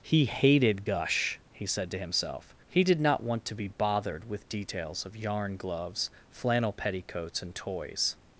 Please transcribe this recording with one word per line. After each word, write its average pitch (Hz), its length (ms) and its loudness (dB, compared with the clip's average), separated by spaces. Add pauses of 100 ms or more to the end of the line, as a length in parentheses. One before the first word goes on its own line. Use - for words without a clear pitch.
He 156 240 4
hated 120 640 6
"gush," - 560 -2 (120)
he - 140 -10
said 92 260 -4
to 98 60 -4
himself; 82 560 -4 (160)
he 185 140 4
did 175 160 4
not 147 240 2
want 117 220 -2
to 107 100 -6
be 101 120 -4
bothered 104 600 0
with 104 220 -8
details 90 560 -6
of 101 100 -10
yarn 104 400 -2
gloves, 90 540 -4 (200)
flannel 120 440 0
petticoats, 90 680 -4
and 90 140 -10
toys. - 600 -4 (240)